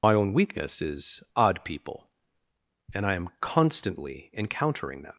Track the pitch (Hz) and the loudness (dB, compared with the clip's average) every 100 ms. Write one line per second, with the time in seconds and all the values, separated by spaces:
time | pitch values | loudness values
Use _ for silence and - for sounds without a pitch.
0 | 110 107 101 120 202 - 76 - 78 73 | 6 6 4 2 0 -2 -6 -4 -4 -4
1 | - - - - 107 87 - 76 - - | -6 -8 -6 2 4 2 -8 -12 -10 -14
2 | _ _ _ _ _ _ _ _ - 98 | _ _ _ _ _ _ _ _ -10 -2
3 | 101 92 90 _ - 160 160 - 101 90 | 0 0 -4 _ 0 4 4 2 -2 -6
4 | 71 67 - 107 107 - 151 143 69 69 | -10 -12 -12 -8 -6 -2 -2 -2 -8 -10
5 | - | -16